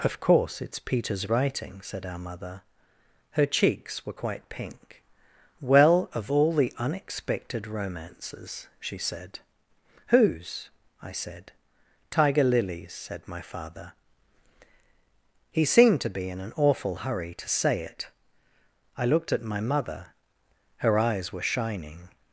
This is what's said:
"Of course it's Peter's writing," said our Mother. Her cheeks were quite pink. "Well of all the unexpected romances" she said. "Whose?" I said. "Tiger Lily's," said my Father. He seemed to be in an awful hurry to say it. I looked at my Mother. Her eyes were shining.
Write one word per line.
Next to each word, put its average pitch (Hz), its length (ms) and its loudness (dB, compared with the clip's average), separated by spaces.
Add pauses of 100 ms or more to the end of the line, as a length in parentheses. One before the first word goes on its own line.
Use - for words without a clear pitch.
"Of - 160 0
course - 440 4
it's - 160 -10
Peter's 101 500 -2
writing," 113 520 -2
said 95 260 -8
our 90 100 -8
Mother. 90 460 -10 (680)
Her 147 140 4
cheeks - 580 0
were - 140 -8
quite - 340 -6
pink. - 540 -12 (560)
"Well 151 540 6
of 107 180 -4
all 151 240 4
the 139 220 2
unexpected 117 920 -4
romances" 98 1000 -8 (100)
she - 180 -10
said. 90 440 -10 (680)
"Whose?" 180 640 2 (320)
I 98 100 -12
said. 90 400 -12 (600)
"Tiger 143 340 4
Lily's," 92 480 0
said - 340 -12
my 87 140 -8
Father. 85 520 -12 (1600)
He 160 140 2
seemed 233 360 6
to 117 80 -2
be 92 200 -4
in 92 100 -6
an 95 160 -8
awful 139 420 2
hurry 92 380 -4
to - 140 -14
say 123 320 0
it. - 280 -12 (880)
I 123 80 -2
looked 151 280 2
at 117 80 0
my 107 180 -4
Mother. 110 540 -4 (640)
Her 107 200 2
eyes 107 360 0
were 90 100 -8
shining. 90 640 -6 (260)